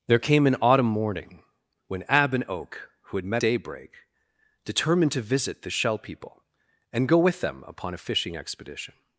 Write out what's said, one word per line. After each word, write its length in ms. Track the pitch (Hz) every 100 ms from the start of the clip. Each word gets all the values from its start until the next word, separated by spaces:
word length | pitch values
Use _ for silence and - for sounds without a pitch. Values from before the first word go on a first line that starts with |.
| -
There 120 | 117
came 280 | - 147 139
an 100 | 127
autumn 260 | 117 131 117
morning 560 | 107 107 90 - 90 _ _ _ _ _
when 160 | 92 -
Ab 240 | 143 143
and 100 | 123 120
Oak, 420 | 90 73 - - _
who 140 | _ 98
had 80 |
met 180 | 90 117
daybreak, 520 | 113 117 82 69 65 - _ _ _ _ _ _
determined 460 | - 107 156 175 156
to 80 | 131
visit 400 | 107 131 104 82
the 100 | 92
Shell 280 | - 117 110
People 440 | - 82 - _ _ _ _ _ _
and 180 | 117 131
go 80 | 165
with 240 | 180 170
them 220 | 78 65 65
upon 260 | 82 90
a 60 | 90
fishing 360 | - 110 -
expedition. 600 | 82 71 - - 73 - _ _